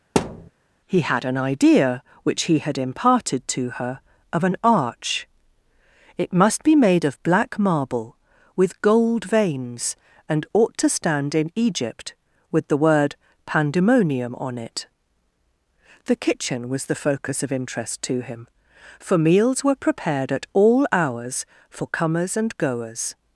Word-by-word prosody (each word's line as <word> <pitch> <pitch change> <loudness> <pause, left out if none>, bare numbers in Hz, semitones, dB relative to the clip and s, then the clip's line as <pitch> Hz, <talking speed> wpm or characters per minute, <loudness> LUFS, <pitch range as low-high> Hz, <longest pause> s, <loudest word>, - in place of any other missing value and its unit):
He 185 -3 +2
had 130 -4 -1
an 130 +1 -2
idea, 135 - +3 0.2
which - - 0
he 160 -3 +3
had 145 -1 -5
imparted 135 - +1
to 125 -2 -2
her, 125 +2 -7 0.3
of 170 - -1
an 185 0 +1
arch; 235 - +1 0.9
it - - -4
must 190 +5 +4
be 315 0 +5
made 185 - +5
of 145 - -3
black 180 +4 +1
marble, 135 - -1 0.4
with 185 -1 0
gold 230 0 +3
veins, 145 - -1 0.3
and 155 0 -1
ought 220 +3 +3
to 305 - +3
stand 145 - -1
in 160 0 0
Egypt, 175 - -3 0.4
with 160 -1 -1
the 155 - +2
word 150 -1 +3 0.3
"Pandemonium" 155 - +2
on 125 -2 -7
it. 115 -1 -9 1.2
The - - +2
kitchen 120 -1 -3
was 135 +1 -4
the 155 -5 -4
focus 140 -2 -2
of 140 - -5
interest 125 -4 -5
to 130 -2 -2
him, 120 -1 -12 0.5
for 190 - 0
meals 205 - +4
were 280 -1 +3
prepared 155 - -2
at 135 - -3
all 230 +8 +5
hours 125 -8 -1 0.2
for - - -8
comers 170 +3 -2
and 225 +1 -2
goers. 120 -7 -4
155 Hz, 140 wpm, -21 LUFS, 130-205 Hz, 1.2 s, be